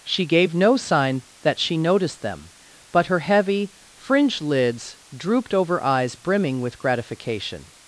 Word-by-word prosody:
She 185 Hz, -, 0 dB
gave 170 Hz, +2 st, +3 dB
no 210 Hz, +9 st, +5 dB
sign 135 Hz, -, 0 dB, 0.2 s
that 150 Hz, -3 st, +1 dB
she 170 Hz, -, 0 dB
noticed 175 Hz, +1 st, 0 dB
them; 90 Hz, -7 st, -9 dB, 0.4 s
but 175 Hz, -1 st, +4 dB
her 180 Hz, 0 st, +1 dB
heavy, 200 Hz, +3 st, +1 dB, 0.3 s
fringed 275 Hz, -, +2 dB
lids 125 Hz, -6 st, -1 dB, 0.2 s
drooped 220 Hz, -, -2 dB
over 180 Hz, -2 st, +1 dB
eyes 130 Hz, -2 st, 0 dB
brimming 175 Hz, -8 st, -1 dB
with 125 Hz, -1 st, -6 dB
gratification. 115 Hz, -, -5 dB
165 Hz, 145 wpm, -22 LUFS, 125-190 Hz, 0.4 s, no